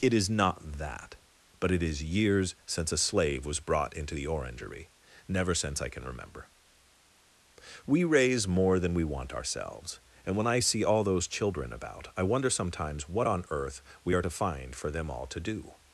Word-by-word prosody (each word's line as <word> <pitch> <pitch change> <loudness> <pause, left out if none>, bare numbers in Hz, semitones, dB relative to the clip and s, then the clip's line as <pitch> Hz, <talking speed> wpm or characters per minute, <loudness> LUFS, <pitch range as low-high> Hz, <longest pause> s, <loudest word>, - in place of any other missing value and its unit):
It 130 -3 +5
is 105 -1 +3
not 100 -4 +3
that, 75 -1 -10 0.4
but 95 - +1
it 90 -2 +2
is 80 -2 -2
years 95 +1 +2
since 85 -2 -1
a - - -1
slave 70 -1 +3
was 75 +2 -2
brought 75 - -1
into 75 0 -7
the 70 -2 -5
Orangery; 65 -6 -7 0.4
never 95 -1 +1
since 75 -3 0
I - - -4
can - - -12
remember. 60 -1 -13 1.4
We 145 +7 +4
raise 125 - +5
more 95 +1 +4
than 90 -1 0
we 85 - +2
want 70 -5 -5
ourselves; - - -6 0.3
and 95 - -1
when 110 +3 +1
I 120 +1 +4
see 110 0 +4
all 110 0 +4
those 90 -3 +2
children 95 - -2
about, - - -12
I 95 - +1
wonder 130 +7 +2
sometimes 80 -7 -2
what 115 +7 0
on 95 -6 +1
earth 70 -1 -5 0.2
we 90 +1 +2
are 90 - +4
to 90 0 -1
find 75 -9 -4
for - - -5
them 80 0 -5
all 65 -1 -8
to - - -8
do. 105 +4 -7
90 Hz, 190 wpm, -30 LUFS, 75-100 Hz, 1.4 s, It